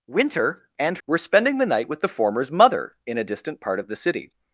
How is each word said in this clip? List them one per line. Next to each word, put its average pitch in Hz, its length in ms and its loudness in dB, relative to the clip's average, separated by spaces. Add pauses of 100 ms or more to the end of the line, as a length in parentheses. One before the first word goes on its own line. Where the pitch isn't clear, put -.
Winter 160 560 0 (160)
and 170 180 -2 (100)
were 160 100 2
spending 254 400 2
the 262 80 2
night 123 220 0
with 151 140 -6
the 196 60 -2
former's 117 440 -2
mother 180 440 2 (100)
in 117 120 -6
a 113 60 -2
distant 104 360 -8
part 95 200 -4
of 98 80 -10
the 104 80 -8
city. 123 360 -4 (220)